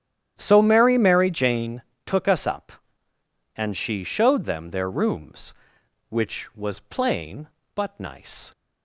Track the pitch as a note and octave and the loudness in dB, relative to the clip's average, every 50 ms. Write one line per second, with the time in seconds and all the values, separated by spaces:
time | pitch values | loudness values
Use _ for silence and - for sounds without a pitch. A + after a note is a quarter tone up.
0 | _ _ _ _ _ _ _ - - - G#3 G#3 G#3+ G#3+ A3 A3+ A#3+ B3+ B3 B3 | _ _ _ _ _ _ _ -10 2 6 6 6 6 6 6 6 6 4 4 4
1 | A3 F#3 F3+ F3+ F#3 F#3 E3+ - C3 B2 A#2+ A#2 A#2 A#2 A#2 B2 _ _ _ _ | 4 6 6 4 4 2 0 0 0 0 2 0 -2 -4 -8 -10 _ _ _ _
2 | _ - - F#3+ - G3+ F#3 D3 - G#2 C#2+ D2 _ - - - _ _ _ _ | _ -2 -2 0 2 2 0 2 0 -4 -4 -6 _ -20 -20 -20 _ _ _ _
3 | _ _ _ _ _ _ _ _ _ _ _ - G#2+ G#2+ G2 - - - A2 G2 | _ _ _ _ _ _ _ _ _ _ _ -4 -4 -4 -2 -4 -4 -4 -4 -4
4 | F#2 - - - A3 B3+ D4 B3+ C#3 G2 E2+ D#2+ E2 E2+ F#2 F#2+ F#2 F#2+ G2 C#3 | -6 -6 -2 2 2 2 2 2 -2 -4 -4 -4 -6 -6 -4 -4 -4 -2 -2 -2
5 | G#3+ A3+ C3+ D#2+ D2 - - - - - - _ _ _ _ _ _ _ _ _ | -2 -2 -2 -4 -8 -14 -14 -14 -14 -14 -16 _ _ _ _ _ _ _ _ _
6 | _ _ A2 A2+ A2 - - - - - _ A2 G#2 G#2 G2 - _ _ - - | _ _ -2 -2 -2 -2 -4 -12 -12 -14 _ -6 -6 -6 -6 -6 _ _ -4 -2
7 | B3+ B3+ D#3 F2 D#2 D#2 F2+ C3 D3+ - _ _ _ _ _ - G3+ G3 _ - | -2 -2 -2 -4 -6 -10 -12 -14 -14 -16 _ _ _ _ _ -6 -6 -6 _ -10
8 | G2 D2+ C2+ - - - - - - - _ _ _ _ _ _ | -10 -10 -10 -12 -16 -16 -16 -14 -16 -18 _ _ _ _ _ _